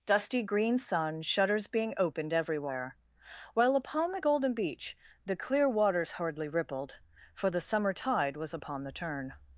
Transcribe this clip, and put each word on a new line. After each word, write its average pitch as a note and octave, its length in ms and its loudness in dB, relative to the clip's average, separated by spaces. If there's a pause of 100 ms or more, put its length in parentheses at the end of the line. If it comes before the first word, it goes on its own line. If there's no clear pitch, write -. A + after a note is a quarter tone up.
Dusty G#3 340 4
green A3 380 2
sun D#3+ 420 -2
shutters G3+ 460 2
being A3 300 -2
opened D#3 360 0
everywhere, C#3+ 640 -2 (560)
while B3+ 220 6
upon D#4 360 0
the F#4 100 -4
golden D4 340 2
beach G3+ 440 -4 (280)
the F#3+ 100 -2
clear C#4 320 2
waters G#3 460 2
hardly D#3 340 -4
rippled, C#3+ 500 -4 (360)
for - 180 0
the F3 80 0
summer G#3 320 0
tide D#3+ 460 0
was D3+ 160 -6
upon C#3+ 300 -6
the C#3 100 -8
turn. C#3 400 -6 (240)